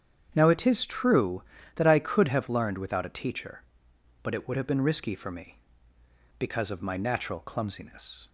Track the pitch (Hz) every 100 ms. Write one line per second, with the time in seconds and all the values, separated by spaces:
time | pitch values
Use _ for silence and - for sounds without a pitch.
0 | _ _ _ 156 160 165 254 240 - -
1 | 247 175 95 90 - - - - 160 151
2 | - - 160 135 120 120 113 95 95 95
3 | 90 - 127 - - - _ _ _ _
4 | _ _ - 110 - 127 131 135 139 156
5 | - 95 98 87 82 - _ _ _ _
6 | _ _ _ _ 123 117 101 92 95 92
7 | 110 120 - 87 - - 107 - - -
8 | - - -